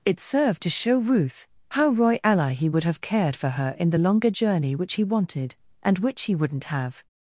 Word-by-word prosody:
It 190 -4 0
served 275 - +1
to 175 - -1
show 245 +9 +2
Ruth 225 - 0 0.2
how 295 +2 +3
roy 235 -2 +3
ally 175 -11 +3
he 155 +5 -1
would 160 +1 0
have 170 -2 -2
cared 195 -10 0
for 140 - -3
her 135 0 -3
in 170 -1 +1
the 170 - +2
longer 210 +7 +3
journey 190 -10 0
which 180 +4 -3
he 215 - 0
wanted, 175 - -3 0.3
and 195 -1 +3
which 260 +6 -1
he 205 - 0
wouldn't 150 -3 -3
have. 135 -4 -6
180 Hz, 215 wpm, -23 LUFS, 145-225 Hz, 0.3 s, how